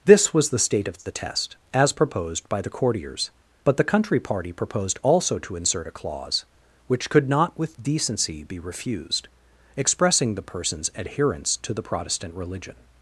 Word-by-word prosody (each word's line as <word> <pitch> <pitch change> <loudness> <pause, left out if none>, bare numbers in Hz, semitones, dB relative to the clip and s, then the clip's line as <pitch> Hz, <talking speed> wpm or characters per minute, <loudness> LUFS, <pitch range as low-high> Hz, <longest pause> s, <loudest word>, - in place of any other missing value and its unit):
This 205 +1 +10
was 150 -2 +4
the 125 - -1
state 100 0 +3
of 90 -4 -9
the - - -8
test, - - -4 0.2
as - - +6
proposed 80 +2 -2
by 105 -2 -2
the - - -7
courtiers; 110 - -2 0.3
but 140 -2 +5
the 155 - +4
country 205 -7 +2
party 90 -6 -5
proposed 95 0 -3
also 170 +7 +4
to 90 - -9
insert 85 0 +1
a - - -10
clause, - - -4 0.4
which 125 0 -1
could 150 -3 +5
not 160 +4 +2
with 155 -7 -5
decency 110 - -1
be 90 +3 -11
refused, 90 +1 -4 0.5
expressing 140 - +4
the 95 - -10
person's 85 -3 -2
adherence - - -1
to - - -6
the - - -5
Protestant 85 - -4
religion. 90 0 -10
110 Hz, 170 wpm, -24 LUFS, 90-150 Hz, 0.5 s, This